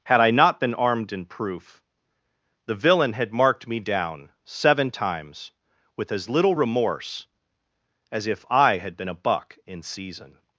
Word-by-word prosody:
Had - - +4
I 115 -1 +6
not 120 - +5
been 125 -3 -1
armed 115 -4 -1
in 95 -3 -8
proof, 90 -3 -10 0.8
the 110 - -4
villain 155 - +4
had 110 -1 -4
marked 130 +2 +2
me 115 0 -4
down 85 -8 -4
seven 145 -3 +2
times 80 -10 -7 0.4
with - - -7
as 100 +2 -5
little 180 +8 +3
remorse 125 -6 -2 0.8
as - - -5
if - - -4
I - - +5
had 90 -2 -10
been 95 - -9
a 90 - -6
buck 85 - -3
in 90 -3 -13
season. 95 +1 -12
110 Hz, 160 wpm, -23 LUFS, 90-125 Hz, 0.8 s, I